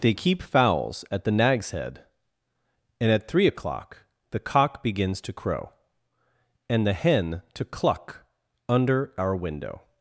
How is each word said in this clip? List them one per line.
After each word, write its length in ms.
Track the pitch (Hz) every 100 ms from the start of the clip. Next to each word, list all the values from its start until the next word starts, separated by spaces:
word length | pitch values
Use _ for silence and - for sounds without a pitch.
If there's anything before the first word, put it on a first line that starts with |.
They 140 | 117
keep 260 | 104 180 185
fowls 640 | - 135 123 78 57 - -
at 140 | 98
the 60 | -
Nag's 400 | 107 120 127 -
Head; 300 | 87 64 65 _ _ _ _ _ _ _ _ _ _
and 120 | 113
at 160 | 110 -
three 200 | 170
o'clock, 600 | 196 - 90 62 - - _ _ _
the 80 | 113
cock 420 | - 139 147 -
begins 400 | 120 98 95 95
to 100 | -
crow, 400 | - 101 67 50 _ _ _ _ _ _ _ _ _ -
and 180 | 117 104
the 60 |
hen 500 | 95 170 135 82 82 _
to 100 | -
cluck, 600 | 117 - 160 92 - - _ _ _ _ -
under 460 | 123 127 131 139 -
our 180 | 95
window. 520 | 95 85 76 57 50 _ _